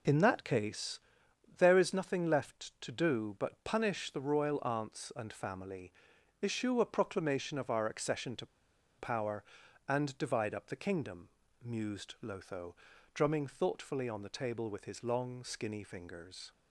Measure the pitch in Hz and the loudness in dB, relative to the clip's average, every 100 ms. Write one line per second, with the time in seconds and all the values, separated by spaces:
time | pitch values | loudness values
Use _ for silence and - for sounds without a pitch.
0 | - 147 208 - - 123 104 - - - | 4 6 6 4 0 0 0 -6 -8 -8
1 | _ _ _ _ _ - 180 185 175 190 | _ _ _ _ _ 6 8 8 6 0
2 | 180 190 170 151 - - - _ - 117 | -2 -2 4 2 2 -12 -14 _ -12 0
3 | 165 120 107 101 127 - - 220 220 170 | 2 2 -2 -4 -6 -6 -2 2 2 -2
4 | - 151 135 147 147 147 127 113 107 - | -6 -4 2 2 2 0 0 -2 -4 -10
5 | - - 110 - 107 95 95 95 92 - | -10 -8 -10 -6 -6 -6 -8 -10 -12 -20
6 | - - _ _ 202 - 247 247 214 - | -20 -20 _ _ -2 0 0 2 2 4
7 | 190 196 156 139 - 143 123 113 110 - | 2 2 2 0 0 -4 0 2 0 -2
8 | - 120 139 113 - _ _ _ _ _ | -2 -2 -4 -8 -12 _ _ _ _ _
9 | - 117 104 104 - - - - - 139 | -2 0 0 -4 -8 -20 -20 -12 0 2
10 | 143 - 156 120 107 101 - - 202 185 | 2 -2 0 2 2 -2 -8 -4 0 0
11 | 110 90 107 _ _ _ 120 113 107 101 | -2 -10 -16 _ _ _ -6 -4 -2 -4
12 | - - 113 98 - 92 87 - - - | -10 -10 -8 -10 -8 -8 -8 -12 -20 -20
13 | - - 147 156 139 - 185 - - 139 | -16 2 2 2 -4 0 0 0 -6 -4
14 | 123 107 101 - 131 113 113 98 - 98 | -2 -4 -8 -6 -4 -4 -4 -6 -8 -6
15 | 117 120 123 123 123 - 113 107 98 95 | -2 0 -2 -8 -10 -6 -4 -6 -8 -12
16 | 87 87 87 - - _ _ | -12 -14 -14 -16 -16 _ _